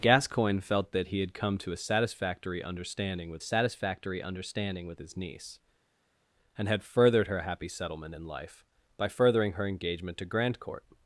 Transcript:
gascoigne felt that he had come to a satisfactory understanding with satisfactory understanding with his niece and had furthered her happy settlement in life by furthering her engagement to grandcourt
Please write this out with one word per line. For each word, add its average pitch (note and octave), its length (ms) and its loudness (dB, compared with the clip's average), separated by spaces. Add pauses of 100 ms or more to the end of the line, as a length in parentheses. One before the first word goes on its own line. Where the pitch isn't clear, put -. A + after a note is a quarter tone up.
gascoigne A2+ 600 4
felt G2 300 0
that F#2 180 -2
he G2+ 100 -2
had F#2 160 -4
come G2+ 240 0
to - 120 -6
a E2 60 -6
satisfactory F#2 840 -2
understanding F2 680 -6
with E2 140 -10
satisfactory G2 840 -2
understanding F#2 640 -6
with E2 140 -10
his - 180 -14
niece - 420 -10 (960)
and G#2+ 100 -2
had G#2 160 2
furthered A#2 460 6
her F#2+ 140 -2
happy F2 260 -6
settlement D#2+ 460 -8
in E2 120 -12
life D2+ 380 -12 (320)
by G2+ 120 0
furthering A2+ 440 4
her G2 140 -2
engagement F2 520 -4
to G2 60 -8
grandcourt A#2 600 -4 (200)